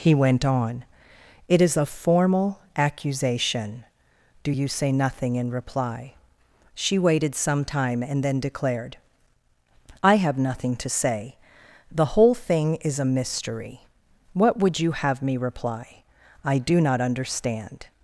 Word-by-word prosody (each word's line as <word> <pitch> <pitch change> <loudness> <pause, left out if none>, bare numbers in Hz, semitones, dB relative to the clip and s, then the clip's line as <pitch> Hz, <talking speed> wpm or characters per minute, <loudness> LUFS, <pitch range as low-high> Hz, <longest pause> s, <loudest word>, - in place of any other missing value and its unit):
He 165 -3 +6
went 130 -3 +3
on: 125 -3 0 0.6
"It 180 0 +5
is 175 -4 +5
a 150 - +3
formal 185 +6 +2 0.2
accusation. 125 -6 -1 0.6
Do 145 - -2
you 140 -1 -1
say 140 0 -1
nothing 130 -2 -1
in 120 0 -2
reply?" 125 0 -6 0.6
She 195 - 0
waited 155 -6 +2
some 145 -1 0
time 130 -4 -2
and 140 +2 -3
then 135 -1 0
declared: 130 -3 -4 1.1
"I 195 +2 +8
have 150 -9 +1
nothing 125 -2 -2
to 135 - -6
say. 120 0 -1 0.6
The 160 +4 0
whole 230 +3 +8
thing 165 -10 0
is 155 -3 -4
a 140 - -1
mystery. 125 -3 -3 0.5
What 225 +5 +3
would 190 -5 +2
you 165 0 +1
have 135 -2 -2
me 135 -1 -1
reply? 120 -1 -6 0.5
I 135 -1 +2
do 170 +7 +3
not 130 -6 +2
understand!" 125 -3 -4
135 Hz, 140 wpm, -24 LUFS, 125-155 Hz, 1.1 s, I